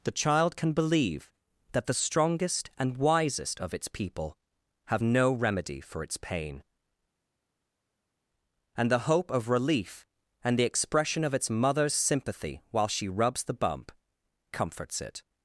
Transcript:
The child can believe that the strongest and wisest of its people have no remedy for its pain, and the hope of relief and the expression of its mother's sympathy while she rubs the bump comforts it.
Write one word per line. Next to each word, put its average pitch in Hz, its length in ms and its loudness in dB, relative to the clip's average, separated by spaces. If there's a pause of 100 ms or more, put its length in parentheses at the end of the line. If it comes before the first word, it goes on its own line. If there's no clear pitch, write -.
The 147 80 -2
child 156 440 2
can 160 180 0
believe 156 580 2 (420)
that 127 120 0
the 135 80 0
strongest 165 840 0
and 131 200 -2
wisest 151 640 0
of 90 120 -6
its - 140 -6
people 80 480 -6 (500)
have 110 180 0
no 127 300 4
remedy 101 500 -2
for 80 220 -8
its - 140 -8
pain, 76 460 -6 (2250)
and 117 140 2
the 123 100 4
hope 160 300 2
of 120 180 0
relief 123 580 0 (360)
and 120 160 2
the 123 60 4
expression - 580 0
of 143 120 0
its - 160 -2
mother's 139 440 2
sympathy 98 760 -2
while 107 180 2
she - 200 -4
rubs 113 360 0
the 135 100 -4
bump 80 380 -2 (600)
comforts - 480 -6
it. - 220 -10 (220)